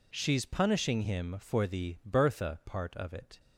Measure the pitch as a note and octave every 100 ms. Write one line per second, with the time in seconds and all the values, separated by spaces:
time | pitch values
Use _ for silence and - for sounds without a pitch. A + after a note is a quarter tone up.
0 | _ - - C#3 - - G3+ G3+ - A#2
1 | G#2+ F#2 F2 F#2+ - A#2+ G2+ F#2 F2 E2+
2 | G#2 B2+ D3 - E2 D#2 - G2 F2 -
3 | F2+ F2 - - _